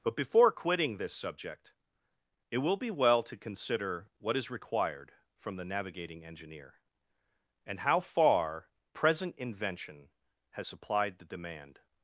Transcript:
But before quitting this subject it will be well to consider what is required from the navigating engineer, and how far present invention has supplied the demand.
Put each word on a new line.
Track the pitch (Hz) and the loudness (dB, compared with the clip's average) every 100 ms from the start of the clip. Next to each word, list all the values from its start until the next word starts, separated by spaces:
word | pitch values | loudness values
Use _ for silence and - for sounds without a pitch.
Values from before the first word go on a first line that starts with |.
But | 117 | -2
before | - 139 226 233 | -2 4 8 8
quitting | - 165 175 147 98 | 6 0 2 0 -2
this | 95 | -6
subject | - 92 80 87 76 - _ _ _ _ _ _ _ _ | -6 -8 -8 -12 -12 -18 _ _ _ _ _ _ _ _
it | 127 | -2
will | 147 196 | 0 0
be | 247 | -2
well | 156 123 120 | 4 6 6
to | 113 107 | 2 -10
consider | 117 98 - 113 98 87 104 _ | -10 -8 -4 -2 -2 -6 -10 _
what | 104 | -2
is | 127 120 | -2 -4
required | 120 - 110 90 69 69 _ _ _ | -10 -4 0 0 -2 -16 _ _ _
from | 110 | -10
the | 95 | -8
navigating | 90 98 95 87 85 82 | -6 -6 -6 -8 -10 -12
engineer, | 82 80 78 78 69 _ _ _ _ _ _ _ _ _ | -14 -16 -14 -16 -18 _ _ _ _ _ _ _ _ _
and | - 98 | -12 -4
how | 120 170 | 2 2
far | - - 156 98 80 80 - _ _ | 0 4 6 6 2 -6 -14 _ _
present | - 156 160 185 - | 2 2 2 -4 -6
invention | 123 101 101 87 - 73 71 _ _ _ _ | -10 -4 -4 -4 -12 -16 -20 _ _ _ _
has | - | -10
supplied | 95 87 - 104 104 90 | -8 -10 -2 0 0 -4
the | |
demand. | 85 92 85 80 71 67 _ _ | -12 -10 -8 -10 -14 -20 _ _